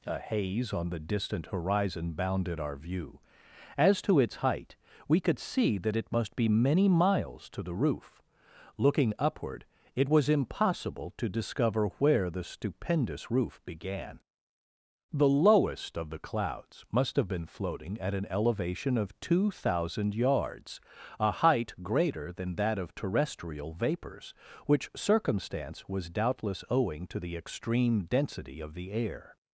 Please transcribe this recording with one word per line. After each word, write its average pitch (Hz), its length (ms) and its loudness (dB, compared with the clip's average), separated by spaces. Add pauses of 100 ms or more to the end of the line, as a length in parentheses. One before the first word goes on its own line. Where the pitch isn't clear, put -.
A 82 120 -2
haze 104 560 -2
on 87 160 -2
the 85 100 -4
distant 87 480 -4
horizon 90 640 0
bounded 90 460 -2
our 73 160 -4
view. 80 440 -8 (580)
As 180 260 4
to 185 160 6
its 120 180 2
height, 104 380 -2 (320)
we 175 120 6
could 165 200 2
see 156 380 2
that 98 180 0
it 110 160 -2
must 117 240 0
be 117 140 4
many 139 400 4
miles 170 640 2
to - 100 -6
the 87 140 -4
roof. 127 460 -2 (560)
Looking 127 420 4
upward, 73 460 -4 (300)
it 139 140 2
was 147 200 4
impossible 139 880 0
to 117 120 -2
discover 107 580 0 (120)
where 127 300 4
the 87 140 -4
stupendous 107 880 -4
roof 113 360 0
began. 95 540 -8 (920)
The 143 160 4
lowest 139 720 4
of 80 140 -6
the 80 80 -8
clouds - 720 -6
must 127 240 0
have 117 120 2
been 87 200 -4
floating 90 520 -6
at 92 140 -2
an 98 160 -2
elevation 101 680 0
of 104 240 -2
two 190 300 2
thousand 101 640 -2
yards, 110 680 -2 (400)
a 107 120 4
height 127 500 2
greater 98 500 0
than 90 240 -4
that 104 220 0
of 90 160 -6
terrestrial 85 800 -4
vapors, 104 640 -4 (320)
which 143 280 2
circumstance 98 960 -2
was 92 220 -4
doubtless 107 580 -2
owing 90 380 0
to - 120 -6
the 87 160 -4
extreme 117 680 0
density 90 560 -2
of 78 140 -8
the 90 160 -8
air. 104 440 -4 (180)